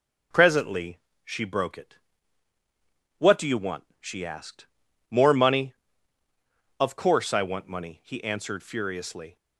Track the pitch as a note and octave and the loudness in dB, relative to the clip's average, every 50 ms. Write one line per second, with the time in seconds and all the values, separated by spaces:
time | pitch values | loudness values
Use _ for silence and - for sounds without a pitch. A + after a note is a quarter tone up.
0 | _ _ _ _ _ _ - - E3+ F3+ D3+ D3 A#2+ - G2 F2+ F2 E2+ F2 _ | _ _ _ _ _ _ 4 6 6 6 6 2 -2 -2 -6 -6 -6 -8 -12 _
1 | _ _ _ _ _ - - - A2+ G2 F#2+ G2+ F#2 E2 - - - _ - _ | _ _ _ _ _ -12 -8 -8 -8 -4 -4 -4 -4 -4 -8 -14 -20 _ -20 _
2 | _ _ _ _ _ _ _ _ _ _ _ _ _ _ _ _ _ _ _ _ | _ _ _ _ _ _ _ _ _ _ _ _ _ _ _ _ _ _ _ _
3 | _ _ _ _ D3 F#3+ G3+ - E3 D3 C3 A2 F#2+ F#2+ E2 C#2+ _ _ _ _ | _ _ _ _ 4 4 4 4 2 -2 -2 -2 -2 -6 -8 -8 _ _ _ _
4 | - - - F#2+ F2 E2+ D#2 D#2+ - - - - - _ _ _ _ _ _ _ | -16 -12 -10 -8 -8 -8 -10 -12 -14 -18 -20 -20 -20 _ _ _ _ _ _ _
5 | _ _ A2 A#2+ C3 D3 D3 C3 B2+ C3 C3+ C3+ C3+ C3 _ _ _ _ _ _ | _ _ 2 4 6 6 6 6 4 2 2 0 -4 -8 _ _ _ _ _ _
6 | _ _ _ _ _ _ _ _ _ _ _ _ _ _ _ _ C#3 B2+ - - | _ _ _ _ _ _ _ _ _ _ _ _ _ _ _ _ -2 -2 -2 0
7 | - F#3 E3 B2+ - - B2 G#2 G2 F2+ F#2 F#2+ F#2 F#2+ F#2 F2+ F2 E2+ E2 _ | 2 2 2 4 2 0 0 0 0 -2 -4 -8 -8 -8 -10 -10 -10 -10 -14 _
8 | _ - C3+ - - A2 G#2 G#2+ - - G#2 F2+ - - - A2+ G#2 F#2+ F#2 F2+ | _ -12 -12 -8 -6 -6 -6 -6 -6 -10 -10 -10 -10 -10 -8 -6 -6 -6 -6 -8
9 | F2 - - F2+ E2 D#2+ D#2+ _ _ _ _ | -10 -12 -14 -14 -16 -16 _ _ _ _ _